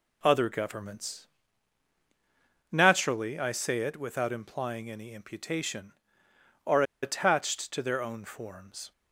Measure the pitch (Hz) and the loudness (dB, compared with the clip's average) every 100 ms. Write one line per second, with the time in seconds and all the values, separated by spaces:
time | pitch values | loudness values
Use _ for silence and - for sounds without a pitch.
0 | _ _ 151 139 113 110 107 110 101 104 | _ _ 4 6 4 0 -4 -6 -10 -10
1 | - - - _ _ _ _ _ _ _ | -10 -12 -18 _ _ _ _ _ _ _
2 | _ _ _ _ _ _ _ 160 185 185 | _ _ _ _ _ _ _ 8 8 8
3 | - 113 110 156 127 117 - 120 123 151 | 2 0 -4 -2 -4 -2 0 0 0 -4
4 | 131 131 120 117 104 - 123 113 113 107 | -6 -2 -2 -2 -6 -6 -4 -6 -8 -12
5 | 113 110 - 110 - 165 151 113 98 _ | -12 -14 -12 -12 -6 -4 -4 -8 -12 _
6 | _ _ _ _ _ _ - 143 139 _ | _ _ _ _ _ _ 2 4 4 _
7 | 135 - 190 156 - - - - 127 131 | -6 2 4 4 2 -6 -6 -4 -2 -2
8 | 120 113 104 - 110 92 98 - - _ | -4 -8 -12 -12 -12 -12 -16 -16 -16 _
9 | _ | _